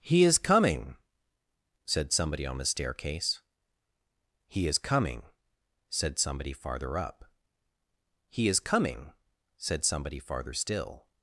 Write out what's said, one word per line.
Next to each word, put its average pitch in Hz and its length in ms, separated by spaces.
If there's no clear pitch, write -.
"He 175 200
is 170 160
coming!" 101 580
said 76 260
somebody 76 320
on 65 140
the 67 80
staircase. 71 760
"He 90 200
is 71 120
coming!" 76 420
said 73 260
somebody 69 360
farther 65 440
up. - 340
"He 113 200
is 95 120
coming!" 73 540
said - 280
somebody 71 320
farther 65 380
still. - 560